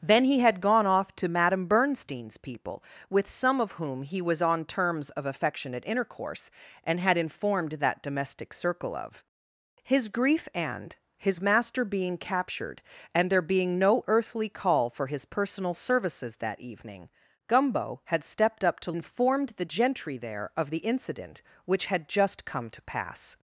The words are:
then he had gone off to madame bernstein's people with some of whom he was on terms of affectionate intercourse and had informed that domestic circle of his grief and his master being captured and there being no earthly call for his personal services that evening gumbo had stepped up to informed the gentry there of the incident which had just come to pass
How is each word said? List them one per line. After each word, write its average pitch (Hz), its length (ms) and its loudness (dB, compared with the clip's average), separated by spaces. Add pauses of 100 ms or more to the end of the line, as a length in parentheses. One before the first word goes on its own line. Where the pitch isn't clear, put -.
then 220 220 6
he 269 140 4
had 220 220 4
gone 208 260 4
off 190 300 2
to 180 120 -2
madame 175 380 2
bernstein's 196 720 0
people 110 460 -10 (260)
with 196 200 2
some 262 320 2
of 208 120 -2
whom 135 280 -6
he 165 200 -6
was 170 200 0
on 165 240 2
terms 170 460 -2
of 139 160 -6
affectionate 135 580 -4
intercourse 190 640 -6 (340)
and 165 160 -2
had 180 180 4
informed 170 560 -2
that 143 280 0
domestic 139 520 -6
circle 160 420 -2
of 57 280 -10 (600)
his 254 240 2
grief 269 460 0
and 120 440 -6 (200)
his 185 240 -2
master 220 440 2
being 185 320 -2
captured 175 640 -6 (320)
and 175 180 2
there 185 120 4
being 180 340 2
no 196 300 4
earthly 220 420 0
call 139 400 2
for - 160 -4
his 139 200 -6
personal 190 500 -4
services 190 640 -2
that 110 220 -6
evening 101 500 -14 (360)
gumbo 185 600 2
had 156 180 -2
stepped - 400 0
up 175 180 2
to - 100 -6
informed 247 600 0
the - 140 -4
gentry 170 540 0
there 107 400 -6
of 147 140 -2
the 160 80 -2
incident 151 640 -6 (220)
which 185 200 0
had 175 240 -2
just 196 360 0
come 120 260 -6
to - 120 -18
pass - 540 -8 (200)